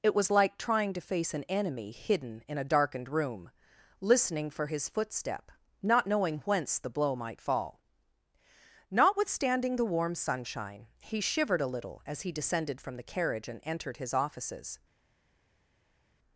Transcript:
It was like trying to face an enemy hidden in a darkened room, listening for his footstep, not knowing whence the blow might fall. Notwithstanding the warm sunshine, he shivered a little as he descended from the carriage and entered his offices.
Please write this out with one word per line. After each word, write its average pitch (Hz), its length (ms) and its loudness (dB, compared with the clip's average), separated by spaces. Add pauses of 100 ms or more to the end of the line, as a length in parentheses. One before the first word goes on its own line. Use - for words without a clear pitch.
It 214 120 4
was 202 160 4
like 202 260 6
trying 214 360 0
to 180 80 -4
face 170 320 -2
an 147 100 -4
enemy 147 480 -2
hidden 123 560 -2
in 147 100 -4
a 139 60 -2
darkened 139 440 2
room, 127 440 -2 (480)
listening 190 500 4
for 147 180 -4
his 147 220 -4
footstep, - 640 -4 (300)
not 226 260 4
knowing 190 320 2
whence 180 380 0
the 127 120 -6
blow 143 260 2
might 117 260 -8
fall. 113 400 -2 (1080)
Notwithstanding 254 880 4
the 233 160 2
warm 170 220 0
sunshine, 110 760 -6 (140)
he 220 180 -6
shivered 214 420 0
a 131 60 0
little 117 380 -6
as 151 160 -8
he 180 100 -4
descended 151 480 -2
from 127 160 -10
the 120 80 -10
carriage 139 440 -2
and 117 160 -8
entered 160 340 -6
his 127 160 -6
offices. 131 680 -4 (1600)